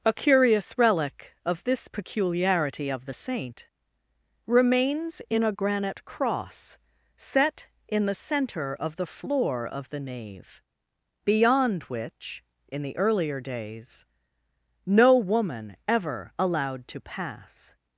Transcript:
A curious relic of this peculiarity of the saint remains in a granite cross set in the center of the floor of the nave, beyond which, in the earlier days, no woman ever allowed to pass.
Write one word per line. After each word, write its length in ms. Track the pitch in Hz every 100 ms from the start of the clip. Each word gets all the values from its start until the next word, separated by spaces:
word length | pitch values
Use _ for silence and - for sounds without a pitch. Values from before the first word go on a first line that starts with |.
A 100 | 226
curious 640 | - - 269 254 214 - -
relic 560 | 233 175 139 - - _
of 180 | - 175
this 240 | - 254
peculiarity 1040 | - - - 220 180 175 185 180 147 - 139
of 160 | 131
the 100 | 131
saint 540 | - - 247 127 - - _ _ _ _ _ _ _
remains 800 | - 240 247 247 262 294 330 - -
in 120 | 226
a 80 | 226
granite 540 | 202 202 202 196 -
cross 720 | - - 247 151 101 - - - _ _ _ _
set 500 | - 269 302 - - _ -
in 180 | 214
the 80 | 202
center 600 | 196 - 285 262 170 135
of 220 | 135 160 156
the 100 | 175
floor 600 | - - 285 180 123 117
of 220 | 139 139
the 100 | 147
nave, 600 | 135 123 110 95 - - _ _ _ _ _ _
beyond 600 | - 214 233 269 254 185
which, 580 | - 120 113 _ - - _ _ _
in 160 | 147
the 120 | 143
earlier 460 | - 208 214 156 139
days, 640 | 131 120 107 113 113 - - _ _ _ _ _ _ _
no 320 | - 202 254 254
woman 600 | 185 226 196 120 107 98 -
ever 460 | 233 175 113 90 -
allowed 480 | 185 170 139 131 123
to 120 | 143
pass. 760 | - - 165 104 98 - - _ _